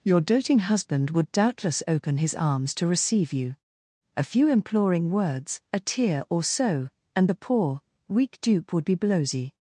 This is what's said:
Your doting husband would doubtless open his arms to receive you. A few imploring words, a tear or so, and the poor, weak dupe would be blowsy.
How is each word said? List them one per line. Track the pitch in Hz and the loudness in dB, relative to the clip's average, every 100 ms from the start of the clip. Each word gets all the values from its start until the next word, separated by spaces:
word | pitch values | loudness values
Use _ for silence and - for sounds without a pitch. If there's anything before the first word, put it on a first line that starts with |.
Your | 196 180 | 4 2
doting | 160 247 262 269 | 4 2 4 2
husband | 185 214 - 143 139 | 4 -2 0 -2 0
would | 165 160 | 0 0
doubtless | - 220 - 185 - - | 2 0 0 -4 -4 -2
open | 156 - 139 | -2 0 -2
his | 156 | -2
arms | - 156 135 135 | -2 -2 0 -4
to | - 175 | -2 -2
receive | 175 - 220 160 | 0 0 0 0
you. | 135 127 135 _ _ _ _ _ - | -2 -6 -8 _ _ _ _ _ -6
A | |
few | 143 233 302 | -2 2 4
imploring | 240 - 214 202 170 170 | 2 2 0 2 2 0
words, | 202 185 131 139 - _ | 0 -2 -4 -8 -14 _
a | 202 | -6
tear | - - 233 143 - | -4 -2 0 0 -2
or | 170 | -4
so, | 156 - 247 147 131 _ _ | -2 -2 -2 -2 -4 _ _
and | - 185 | 0 0
the | 185 | 0
poor, | - 247 156 135 _ _ _ | -2 0 0 -4 _ _ _
weak | 208 269 - | -2 -2 -4
dupe | 233 196 165 | 0 0 0
would | 170 | -4
be | 156 185 | 0 -2
blowsy. | 208 185 139 131 127 _ _ | 0 0 0 -4 -8 _ _